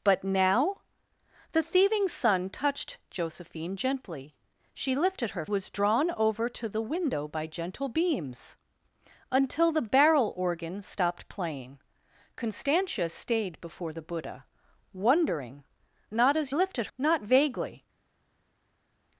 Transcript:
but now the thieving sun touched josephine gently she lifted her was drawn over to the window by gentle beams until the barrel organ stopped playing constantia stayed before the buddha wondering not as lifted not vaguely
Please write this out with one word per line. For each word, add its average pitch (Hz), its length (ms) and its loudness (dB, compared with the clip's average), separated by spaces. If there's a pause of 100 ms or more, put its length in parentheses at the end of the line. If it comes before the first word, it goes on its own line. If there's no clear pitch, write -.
but 190 200 4
now 190 580 2 (680)
the 320 100 2
thieving 392 460 4
sun 190 420 0
touched - 480 -4 (140)
josephine 165 640 -6
gently 185 580 -4 (400)
she - 220 -2
lifted 294 360 0
her 175 140 -4
was 196 240 -2
drawn 208 420 2
over 220 380 0
to 240 180 -8
the 214 140 -4
window 220 460 -2
by 156 200 -4
gentle 180 420 -4
beams 226 680 -2 (760)
until 277 400 4
the 294 120 2
barrel 269 520 4
organ 175 460 -2
stopped - 480 -2
playing 139 480 -6 (580)
constantia 254 760 0
stayed 214 520 -4
before 165 320 -8
the 160 80 -8
buddha 131 440 -8 (460)
wondering 185 760 0 (480)
not 254 240 4
as 294 160 0
lifted 294 360 0 (100)
not 302 240 2
vaguely 220 640 0 (1300)